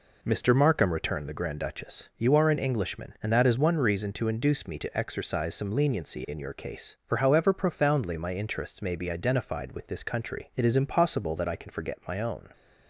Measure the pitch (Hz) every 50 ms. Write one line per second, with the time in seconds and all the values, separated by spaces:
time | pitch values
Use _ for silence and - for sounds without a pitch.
0 | _ _ _ _ _ - 113 - - 127 123 135 143 156 160 - 104 90 82 80
1 | - - 98 76 73 71 76 - - 80 76 76 76 71 - - - - - -
2 | - - _ _ 113 123 143 151 156 156 151 - - 131 127 110 92 - - -
3 | - - - - - 107 113 120 127 127 113 120 143 165 170 160 131 107 104 98
4 | 104 101 98 - 117 113 110 113 131 147 147 - - - 80 76 - - - -
5 | 113 - - 101 92 - - 82 78 85 - - 107 98 104 131 147 143 123 92
6 | 76 - - - - - 76 78 69 67 69 - - - 110 - - - - _
7 | _ _ 123 107 131 135 143 160 160 196 190 - - 180 - - 147 143 151 143
8 | 110 85 85 80 82 87 92 92 107 104 - - 71 - - - - 92 87 82
9 | 90 85 85 87 90 120 131 127 - - - 73 65 65 - - - - 92 -
10 | - - - 117 117 - - - - - _ - 117 117 117 135 139 - - -
11 | 170 165 - 131 98 78 80 90 85 85 85 - - 90 - - 82 - - _
12 | _ - 90 98 113 117 87 53 50 - - _ _ _ _ _ _